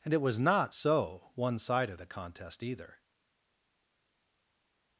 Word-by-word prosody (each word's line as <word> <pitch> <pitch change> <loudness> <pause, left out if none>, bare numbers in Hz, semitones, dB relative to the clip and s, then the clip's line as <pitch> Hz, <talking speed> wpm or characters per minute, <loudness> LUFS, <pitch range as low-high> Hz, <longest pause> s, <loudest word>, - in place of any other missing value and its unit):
And 155 - -2
it 160 - +4
was 125 -5 +1
not 190 +10 +4
so 155 0 +1
one 125 -2 -1
sided 125 -5 -1
a 90 - -15
contest, 85 0 -11
either! 125 +1 -9
125 Hz, 120 wpm, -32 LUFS, 100-135 Hz, -, it